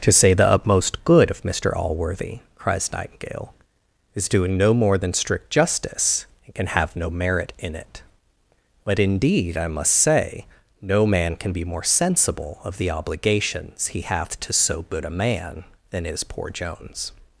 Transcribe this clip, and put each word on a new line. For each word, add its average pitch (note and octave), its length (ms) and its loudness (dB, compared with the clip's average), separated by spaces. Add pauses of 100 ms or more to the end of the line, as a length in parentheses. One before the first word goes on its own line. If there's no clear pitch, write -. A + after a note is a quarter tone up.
"To G#2+ 100 4
say F#2+ 220 6
the F#2+ 140 6
utmost G2 580 2
good D#3 240 8
of - 160 -8
Mister - 320 -2
Allworthy," E2+ 640 -4 (160)
cries - 360 -4
Nightingale, - 600 -10 (640)
"is G2+ 120 -4
doing F#2 300 2
no G2+ 160 6
more G#2+ 240 4
than F#2 160 -2
strict - 380 -2
justice, - 760 0 (180)
and - 120 -20
can G2 120 -2
have D#2+ 280 0
no E2+ 160 -4
merit F2 480 -2
in D#2+ 160 -8
it: - 260 -16 (840)
but G2+ 140 0
indeed, G2 600 2
I E2 100 -2
must D#2 260 -2
say, - 540 0 (340)
no G2+ 240 2
man F2 300 2
can G2 180 -6
be F2 100 -4
more E2+ 200 -6
sensible - 800 0
of F#2 140 -8
the F2+ 120 0
obligations E2 1000 -2
he F2 120 -6
hath - 380 -4
to - 140 -6
so - 360 0
good D#2 160 -4
a D#2+ 60 -6
man F2 540 -4 (260)
than E2+ 160 -4
is - 160 -6
poor - 260 -8
Jones. - 640 -10 (280)